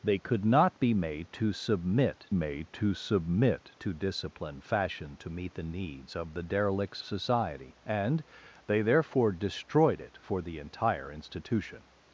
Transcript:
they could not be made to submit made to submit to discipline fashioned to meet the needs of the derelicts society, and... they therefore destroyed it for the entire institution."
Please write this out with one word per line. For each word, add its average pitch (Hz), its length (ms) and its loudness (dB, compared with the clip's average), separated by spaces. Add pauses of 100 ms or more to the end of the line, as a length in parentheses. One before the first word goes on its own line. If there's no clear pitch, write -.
they 101 140 4
could 98 260 0
not 139 360 4
be 120 140 4
made 85 380 -2
to 107 220 -2
submit 95 800 2
made 78 400 -2
to 101 240 0
submit 90 840 0
to 95 160 -4
discipline 82 680 -6
fashioned 82 600 -4
to - 100 -10
meet 87 240 -6
the - 80 -6
needs 82 540 -8
of 82 180 -6
the 85 80 -4
derelicts 98 600 0
society, 98 840 -2
and... 110 380 0 (440)
they 107 160 2
therefore 120 500 4
destroyed 98 680 2
it - 200 -16
for 95 200 -2
the 85 180 -8
entire 73 520 -2
institution." - 760 -6 (300)